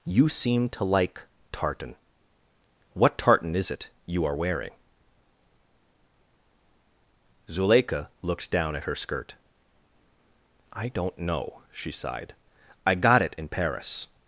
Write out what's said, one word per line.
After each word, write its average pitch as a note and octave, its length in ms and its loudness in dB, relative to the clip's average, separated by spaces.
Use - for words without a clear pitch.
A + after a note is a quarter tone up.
You A2+ 240 4
seem A#2+ 400 2
to - 140 -6
like F#2+ 420 2
tartan. D2 440 -6
What A2 240 4
tartan E2+ 380 4
is F#2+ 160 0
it - 180 -8
you F2 200 0
are C#2+ 100 -2
wearing?" D2+ 360 -4
Zuleika F#2+ 600 2
looked F2 300 -6
down D#2+ 240 -2
at C#2+ 80 -8
her D2+ 120 -4
skirt. - 400 -8
"I G#2+ 160 -6
don't F#2 280 -4
know," E2+ 460 -4
she - 180 -10
sighed. B1 440 -8
"I F#2+ 100 4
got A#2 280 4
it D#2 160 -4
in D#2+ 100 -8
Paris." - 600 -6